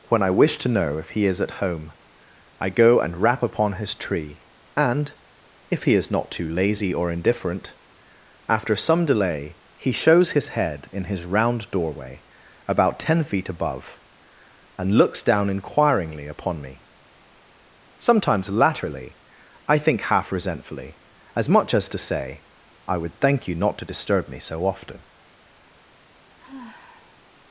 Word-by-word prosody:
When 115 -3 +1
I 95 - +1
wish 145 +12 +5
to 125 - 0
know 90 -11 -1
if 80 - -10
he 105 -1 -1
is 95 -2 +1
at - - -5
home, 80 -5 -5 0.7
I 95 - -2
go 115 +5 +6
and 85 +2 -4
rap 120 +4 +2
upon 105 -3 -1
his 105 +1 -3
tree, 75 -2 -6 0.3
and, 145 +4 0 0.6
if - - -3
he - - +4
is - - 0
not - - -3
too 85 -2 -3
lazy 95 +3 +1
or 85 0 -2
indifferent, 90 +1 -3 0.7
after 110 0 +1
some 165 - +5
delay 90 - -1
he 130 - -3
shows 165 +5 +6
his 145 -4 +4
head - - -5
in 95 -1 -7
his 95 -3 -6
round 110 +4 -1
doorway 80 -6 -6 0.4
about - - +1
ten 160 +1 +2
feet 100 -9 -5
above, 90 -3 -7 0.8
and 95 +2 0
looks - - +5
down 100 -1 +1
inquiringly 95 - 0
upon 75 +2 -7
me 65 -3 -17 1.1
sometimes 195 - +3
latterly 95 - -1 0.5
I 150 - +4
think 150 -7 +1
half - - 0
resentfully, - - -5 0.3
as - - +2
much - - +4
as - - +3
to - - -2
say, 65 0 0 0.4
"I 90 - -1
would 85 -1 -9
thank 140 -1 +1
you 90 - -3
not 85 - -2
to - - -10
disturb - - 0
me - - -13
so 80 +3 -2
often." 95 0 -6
100 Hz, 150 wpm, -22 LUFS, 85-120 Hz, 1.1 s, go